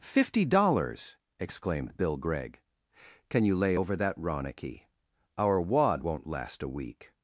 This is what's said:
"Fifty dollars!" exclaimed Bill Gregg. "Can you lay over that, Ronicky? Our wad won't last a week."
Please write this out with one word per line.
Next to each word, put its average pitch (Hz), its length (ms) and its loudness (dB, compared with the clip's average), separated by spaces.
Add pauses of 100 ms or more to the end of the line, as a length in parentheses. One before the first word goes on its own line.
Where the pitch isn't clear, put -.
"Fifty 247 440 2
dollars!" 127 680 2 (240)
exclaimed 80 560 -4
Bill 80 220 0
Gregg. 71 420 -4 (720)
"Can 113 160 2
you 98 100 4
lay 92 220 2
over 92 240 0
that, 98 200 -2
Ronicky? 69 720 -6 (500)
Our 101 220 2
wad 95 440 2
won't 78 260 -4
last 71 360 -8
a 69 60 -6
week." 65 440 -10 (100)